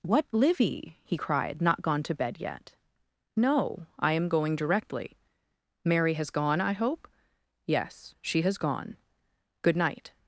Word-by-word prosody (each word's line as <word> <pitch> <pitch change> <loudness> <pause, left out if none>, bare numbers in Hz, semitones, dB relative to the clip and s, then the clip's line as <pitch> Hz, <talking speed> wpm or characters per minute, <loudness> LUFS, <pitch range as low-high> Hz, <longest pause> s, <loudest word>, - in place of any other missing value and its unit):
"What, 235 - +3
Livy!" 240 - +2
he 175 - -2
cried, 145 +1 -2
"not 170 0 +3
gone 150 -2 +1
to 165 - -3
bed - - -3
yet?" - - -9 0.6
"No; 235 - +2
I 155 - +3
am 170 +2 +1
going 155 -2 +2
directly." 175 +8 -2 0.7
"Mary 165 -1 +4
has 155 -2 -4
gone, 150 +3 +1
I 190 - +1
hope?" 230 +10 -2 0.6
"Yes; - - -2
she 165 -1 +1
has 195 +2 +1
gone. - - -3 0.7
Good 170 -1 +4
night." 170 -4 -1
170 Hz, 145 wpm, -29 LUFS, 155-205 Hz, 0.7 s, Mary